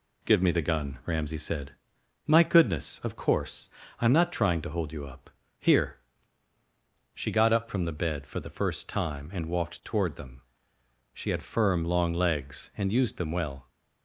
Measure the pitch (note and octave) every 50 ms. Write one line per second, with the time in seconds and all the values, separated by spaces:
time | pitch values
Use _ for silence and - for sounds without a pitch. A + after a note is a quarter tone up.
0 | _ _ _ _ _ - A2+ F2+ F#2 F2+ D#2 E2+ D2+ E2+ D#2+ D#2 C#2+ C#2 C#2 -
1 | - - E2 D#2+ D2+ D2 D#2+ D#2 - - D#2+ D2 C#2 - - _ _ _ _ _
2 | _ _ _ _ _ - D3+ E3 E3+ E3+ - E3+ D3+ A2 E2+ D2 - - - -
3 | - A2+ - - - - A#2 D2+ D2 - - - - - _ - - - - -
4 | A#2+ A#2 C3 D#3+ F3 E3+ - - A2+ F#2 F2 E2 D2 D#2 D2+ E2+ D#2+ C#2+ D2+ D2+
5 | C#2+ C#2 C2 - _ - _ _ _ _ _ _ - E3+ D#3 G2+ D2+ C#2 - _
6 | _ _ _ _ _ _ _ _ _ _ _ _ _ _ _ _ _ _ _ _
7 | _ _ _ - - A2 F#2+ A2 A2 A2+ A2 A#2 - - - G2 F2 E2 D2+ D2+
8 | F2 E2 D2+ C#2+ C2+ - - F#2 D#2 D#2+ - - G2+ F#2 E2 - - - - G#2
9 | F2+ D#2+ D2 C#2 C#2+ D#2 F#2+ F#2 E2 D#2+ F2 F2 E2+ - - - _ - - G#2+
10 | F#2+ E2+ D2+ - C#2+ B1+ B1+ B1+ _ _ _ _ _ _ _ _ _ _ _ _
11 | _ _ _ - - A2 F2+ D#2+ - - - A#2 A2 G2+ F#2 E2+ E2 E2+ F2 F2
12 | F2 E2+ E2+ E2+ F2+ F2 D#2+ D2 C2+ C#2 - - - - _ - G2 G2 G#2 B2
13 | C3 G#2+ - - F2 D#2 E2+ F2+ E2 C#2+ C#2 C2+ - _ _ _ _ _ _ _